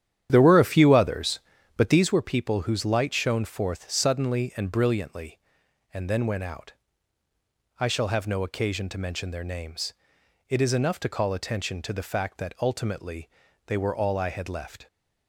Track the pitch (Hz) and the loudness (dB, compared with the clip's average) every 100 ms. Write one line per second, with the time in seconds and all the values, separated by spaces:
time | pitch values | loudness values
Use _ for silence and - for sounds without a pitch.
0 | _ _ - 127 143 180 139 - 147 131 | _ _ 4 8 10 8 6 6 8 8
1 | 82 71 - - _ _ _ - 113 156 | 6 -2 -6 -8 _ _ _ 0 4 6
2 | 185 185 - 127 - 104 101 107 107 113 | 4 0 0 -4 -2 -2 -2 -2 0 0
3 | 139 - 131 113 110 - 95 87 - - | 0 -2 -2 -2 -4 -4 -4 -6 -6 -2
4 | 139 131 131 123 123 - 95 117 120 113 | 0 0 -2 -2 -4 -6 -4 0 2 0
5 | 82 87 80 - _ _ _ _ _ 95 | -4 -12 -14 -16 _ _ _ _ _ -8
6 | 90 110 117 98 90 82 - _ _ _ | -2 -2 -2 -4 -6 -10 -16 _ _ _
7 | _ _ _ _ _ _ _ _ 123 - | _ _ _ _ _ _ _ _ -2 -2
8 | 107 110 101 98 92 - 107 95 95 92 | -2 -2 -2 -4 -4 -4 -4 -2 -6 -6
9 | 92 87 92 87 87 87 80 80 - _ | -8 -6 -8 -8 -8 -8 -10 -10 -12 _
10 | _ _ _ _ _ 127 131 127 139 180 | _ _ _ _ _ -2 0 0 -2 -2
11 | 120 - 101 95 - 107 - 92 - 101 | -6 -2 -2 -2 -4 -6 -6 -8 -8 -8
12 | - 104 95 - 90 - 123 127 113 92 | -4 -4 -4 -8 -12 -4 -4 -2 -6 -6
13 | 87 82 - _ _ _ - 104 98 - | -10 -12 -14 _ _ _ -6 -2 -2 0
14 | 101 95 92 90 92 82 71 - - _ | 0 0 -2 -6 -8 -8 -10 -18 -20 _
15 | _ _ | _ _